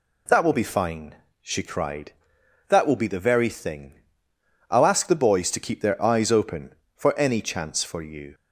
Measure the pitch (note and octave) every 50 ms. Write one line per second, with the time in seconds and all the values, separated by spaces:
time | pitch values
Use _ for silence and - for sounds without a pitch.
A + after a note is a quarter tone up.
0 | _ _ _ _ _ - B3+ G#3+ E3 E3 D3 B2+ G#2+ - - G#2 F#2 E2+ E2 D#2+
1 | D#2 D2 - _ _ _ _ _ _ - - - - - - F#2 E2 C#2+ D2 D2+
2 | D2 - _ _ _ _ _ _ _ _ _ _ _ _ G3 G3 - D3+ C3 G#2
3 | A2+ G2+ F#2+ F2+ F2 A#2+ B2 A#2+ A#2+ G#2+ - - - F2+ D#2 D2 C#2+ C2+ - _
4 | _ _ _ _ _ _ _ _ _ _ _ _ _ _ - A#2+ C#3+ F3+ G3+ -
5 | - - F3+ D#3 C3 A2 G2+ F#2 F2 - - - - - A2+ - - G#2 F#2+ -
6 | G2 A2+ A#2 A2+ A2 G2+ A#2 G#2+ G#2 - F#2 D2+ C#2 C2 - _ _ _ _ _
7 | - C#3+ - - C#3+ C3+ A#2+ A2 - - - F#2 D#2+ D#2 - - - - - E2+
8 | D#2+ D#2 D#2 D2 D2 C#2+ C#2+ _ _ _